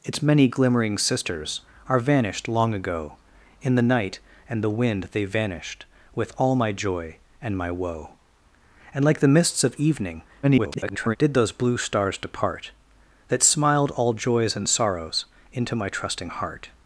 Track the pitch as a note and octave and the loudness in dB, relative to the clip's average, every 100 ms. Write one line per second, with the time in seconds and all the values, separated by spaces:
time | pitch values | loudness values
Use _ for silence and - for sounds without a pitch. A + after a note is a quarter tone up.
0 | - - D3 D3+ C3 - B2+ B2 A2 G2+ | -8 -2 2 6 6 4 2 2 0 -2
1 | - - - E2+ D#2 - - - - C3 | -2 -2 -4 -6 -8 -10 -14 -20 -2 0
2 | A#2+ C#3+ G#2 - - A2+ A2+ G#2 F#2 E2+ | 2 2 2 -4 -4 0 0 0 -4 -6
3 | D2+ - _ - - _ C3+ B2 A#2+ B2 | -8 -14 _ -20 -20 _ 0 2 4 2
4 | G2 - _ - - A2+ G#2+ G#2+ B2 G2+ | 0 -8 _ -20 -8 -4 -2 0 0 -2
5 | F#2 G#2+ G2 A2 G#2+ F2 - - - _ | -4 -4 -2 -2 -2 -6 -12 -16 -18 _
6 | - - A2 - C3 C3 A2 G2 G2+ F2 | -10 -6 -6 0 0 2 0 -2 -4 -4
7 | D#2+ - _ _ A2+ F#2+ F2 F2 F2+ E2 | -6 -16 _ _ -6 -4 -4 -4 -6 -8
8 | - - _ _ _ _ _ _ - C#3 | -14 -20 _ _ _ _ _ _ -12 0
9 | C#3+ D3+ C#3+ D3+ E3+ - C3 - D3+ D3 | 2 4 6 6 4 2 0 2 0 0
10 | F#2+ D#2+ - - C#3 C3 G#2 - - G2 | -4 -8 -18 0 4 4 4 -2 -6 -4
11 | A#2 A2 D3+ C3+ G#2+ - B2 A#2+ - A2 | -2 0 2 2 0 0 0 0 -2 0
12 | G2 - - - G2 E2 - _ _ _ | 0 -2 -10 -4 -4 -4 -14 _ _ _
13 | _ _ _ - - D#3 D3 D3 C#3+ - | _ _ _ 2 2 4 4 4 2 2
14 | A#2+ A2 B2+ A#2 A2 G#2 G2 - A2 F2 | 0 0 0 2 0 -2 -2 0 0 -2
15 | E2 - - _ _ B2+ A#2 A#2+ G2 - | -4 -6 -8 _ _ -6 -4 -2 -4 -6
16 | F#2+ - E2+ - E2+ - - _ | -6 -8 -8 -8 -8 -8 -20 _